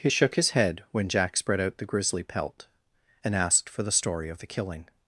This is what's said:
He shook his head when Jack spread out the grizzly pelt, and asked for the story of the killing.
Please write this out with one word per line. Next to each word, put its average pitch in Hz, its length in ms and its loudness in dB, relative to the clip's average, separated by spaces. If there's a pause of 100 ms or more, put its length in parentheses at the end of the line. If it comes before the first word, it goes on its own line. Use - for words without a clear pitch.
He 147 80 2
shook - 280 4
his - 160 2
head 92 300 2 (100)
when 98 180 0
Jack 92 260 0
spread 98 240 0
out 95 160 -2
the - 80 -10
grizzly 98 400 -2
pelt, - 440 -6 (560)
and 104 100 0
asked 90 340 2
for - 140 -6
the 104 80 -4
story 82 380 0
of 82 100 -8
the - 80 -14
killing. 87 420 -6 (180)